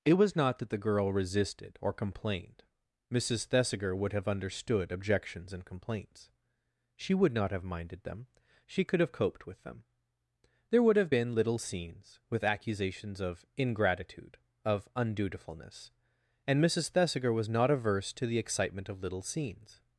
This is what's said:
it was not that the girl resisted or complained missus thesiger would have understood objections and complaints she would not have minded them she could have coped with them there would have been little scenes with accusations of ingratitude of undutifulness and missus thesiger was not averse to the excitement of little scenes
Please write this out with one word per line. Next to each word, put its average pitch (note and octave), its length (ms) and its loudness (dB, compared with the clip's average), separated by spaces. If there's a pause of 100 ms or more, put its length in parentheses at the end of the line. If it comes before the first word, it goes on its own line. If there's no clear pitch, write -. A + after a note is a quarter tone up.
it D#3 120 6
was G3 200 4
not C3+ 240 2
that A#2 120 -6
the A2 80 -2
girl G2+ 340 2
resisted G2 680 0
or F#2+ 140 0
complained G2+ 680 -6 (480)
missus A#2+ 340 -2
thesiger G2+ 500 0
would G2 180 -2
have G2+ 140 -2
understood G2 640 -2
objections F#2+ 640 -2
and F#2 100 -10
complaints - 680 -10 (640)
she - 180 -4
would F#3+ 200 4
not G2+ 180 2
have F#2 120 -4
minded F2 400 -8
them G2+ 220 -10 (400)
she - 200 -2
could E3+ 160 0
have E3 100 0
coped - 340 0
with - 180 -16
them A#2 200 -16 (840)
there A#3+ 120 6
would A3+ 140 6
have G3 160 4
been A#2+ 280 2
little A2+ 240 2
scenes - 600 -10 (100)
with A2+ 140 0
accusations G2+ 800 -2
of F2+ 340 -6
ingratitude G#2 840 -2 (280)
of G#2 320 0
undutifulness G2 920 -4 (540)
and C#3 160 4
missus E3 280 2
thesiger C#3 420 2
was A2+ 180 0
not A#2 220 4
averse A2 440 0
to B2 120 -4
the A#2 120 0
excitement G2 500 -4
of F#2+ 120 -8
little F#2 220 -4
scenes - 580 -8 (180)